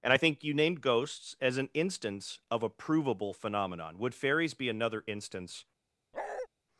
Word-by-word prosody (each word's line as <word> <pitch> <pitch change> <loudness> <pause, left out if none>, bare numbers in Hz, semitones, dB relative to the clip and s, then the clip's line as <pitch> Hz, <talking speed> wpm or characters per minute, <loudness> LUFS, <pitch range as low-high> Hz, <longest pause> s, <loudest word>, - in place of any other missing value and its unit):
And 125 - +7
I 130 - +11
think 155 -1 +4
you 150 -1 0
named 155 +2 +4
Ghosts 125 +5 +1
as 130 0 +3
an 135 0 -1
instance 155 - -2
of 115 0 +1
a 115 - +2
provable 135 -11 0
phenomenon. 90 -6 -4
Would 125 +1 -2
Fairies 150 +3 +3
be 130 -2 -2
another 115 -1 -1
instance 105 -4 -8
120 Hz, 160 wpm, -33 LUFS, 105-150 Hz, -, I